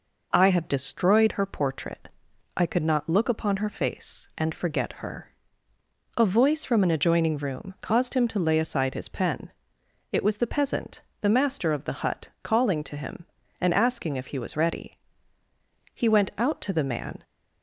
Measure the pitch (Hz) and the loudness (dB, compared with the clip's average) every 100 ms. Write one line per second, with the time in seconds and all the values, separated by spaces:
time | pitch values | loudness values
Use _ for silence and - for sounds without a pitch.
0 | _ _ _ 180 190 180 156 139 - - | _ _ _ 4 6 4 0 -2 -2 0
1 | 180 214 220 - 196 - 139 - - - | 4 4 4 0 -4 -2 -2 -2 -10 -10
2 | - _ _ _ _ - 170 180 160 151 | -16 _ _ _ _ -2 0 2 2 0
3 | - 175 226 226 208 196 208 - 131 - | 2 0 2 -2 -2 -2 -4 -2 -4 -4
4 | - - - - 160 - 170 143 - - | -14 -16 -16 -4 -4 -2 -2 -2 -4 -6
5 | - - - _ _ _ _ _ _ _ | -8 -8 -14 _ _ _ _ _ _ _
6 | _ - 214 202 269 311 - 226 180 156 | _ 0 2 4 4 2 0 2 4 2
7 | 170 170 165 147 143 131 - - - 226 | 2 2 2 0 -4 -6 -10 -14 0 2
8 | 254 262 240 202 160 160 160 143 131 - | 2 0 0 0 2 2 0 0 -2 -2
9 | - - 185 - - _ _ _ _ _ | -8 -2 -2 -2 -8 _ _ _ _ _
10 | _ 190 214 208 233 - 285 - - - | _ 0 0 0 -2 0 0 -2 -6 -14
11 | _ _ 202 233 285 - 165 147 - 139 | _ _ 0 2 0 0 0 -2 -4 -4
12 | - - - _ - 220 247 156 151 147 | -4 -4 -12 _ -2 2 2 0 -4 -6
13 | 143 - - _ _ _ 180 185 247 - | -8 -10 -16 _ _ _ 0 2 0 -2
14 | 165 135 - 135 117 - 165 - - _ | -4 -4 -4 -6 -4 0 0 -2 -12 _
15 | _ _ _ _ _ _ _ _ _ - | _ _ _ _ _ _ _ _ _ -2
16 | 226 214 196 - 262 - - 160 139 120 | 4 4 2 0 -2 -2 -4 -2 -2 -2
17 | - - _ _ _ _ | -6 -10 _ _ _ _